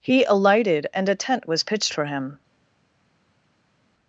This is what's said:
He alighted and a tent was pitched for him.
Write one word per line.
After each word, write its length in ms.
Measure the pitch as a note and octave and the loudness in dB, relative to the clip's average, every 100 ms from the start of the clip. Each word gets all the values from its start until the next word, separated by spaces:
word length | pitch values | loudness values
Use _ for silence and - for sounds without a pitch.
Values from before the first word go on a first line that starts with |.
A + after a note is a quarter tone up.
He 200 | - C4 | 2 2
alighted 640 | - G3+ G3 G#3 A3 D3+ C#3+ | 4 4 4 4 2 0 -2
and 120 | - F#3+ | -4 -2
a 80 | |
tent 320 | G3 - B3+ - | -2 -2 -4 -2
was 140 | D#3+ | -4
pitched 320 | - G#3+ - | -2 -4 -4
for 140 | - D3 | -4 -4
him. 320 | C#3+ C3+ C#3+ _ _ _ _ _ _ _ _ _ _ _ _ _ _ _ _ | -4 -8 -12 _ _ _ _ _ _ _ _ _ _ _ _ _ _ _ _